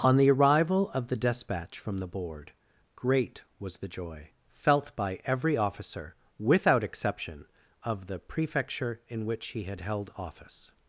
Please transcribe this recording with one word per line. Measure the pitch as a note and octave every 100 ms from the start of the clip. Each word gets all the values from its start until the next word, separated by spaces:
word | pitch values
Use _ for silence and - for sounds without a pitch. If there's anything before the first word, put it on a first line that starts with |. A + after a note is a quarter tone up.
On | C3 C3
the | C#3
arrival | C3+ C#3 D3+ E3 F#3 G3
of | C3+ A#2+
the |
despatch | A2+ A#2+ A#2 - F2+ E2 -
from | - G2
the | F#2
Board, | F#2+ E2+ D2+ D2 _ _ _ _
great | - B2 C3+ A#2+ - _ _
was | G2 -
the | F#2+
joy | F#2 F2 D#2 D2+ _ _
felt | _ - C#3+ -
by | - G2 F#2+ -
every | C3 D#3 C#3
officer, | G2+ - - - D#2 _ _ -
without | G#2+ F#3 F3+ B2+
exception, | G2+ - G#2+ - - D2 - _ _ _
of | A#2+ G#2 F#2
the | F#2
prefecture | - - D#3+ D3 B2 - B2 A2+ _
in | A#2 A2
which | A2+ -
he | A#2
had | F#2+ F#2+
held | F#2 G#2 G2+ -
office. | F2 - - - - _